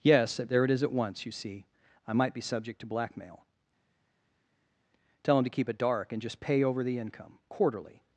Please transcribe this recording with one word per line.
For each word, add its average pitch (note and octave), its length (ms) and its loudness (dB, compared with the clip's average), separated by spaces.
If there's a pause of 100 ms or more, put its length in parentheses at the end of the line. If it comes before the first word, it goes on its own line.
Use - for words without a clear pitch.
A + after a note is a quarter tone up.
"Yes, C3+ 360 4
there B2+ 280 2
it C3 60 2
is C3 120 2
at C#3 80 0
once, A2+ 360 -2
you A2+ 60 -10
see. G2+ 340 -12 (400)
I A2 60 -6
might B2 220 2
be B2 60 -10
subject A2+ 400 -8
to A#2+ 60 -14
blackmail." G#2 600 -8 (1800)
"Tell C#3 160 6
him C3 60 4
to B2 60 -2
keep B2 180 -2
it A2+ 100 -4
dark, A#2+ 360 -2
and A#2+ 80 -4
just A#2 200 -10
pay C#3 240 2
over C3 200 0
the B2 140 -2
income, G#2+ 420 -12 (100)
quarterly." A2+ 540 -2 (140)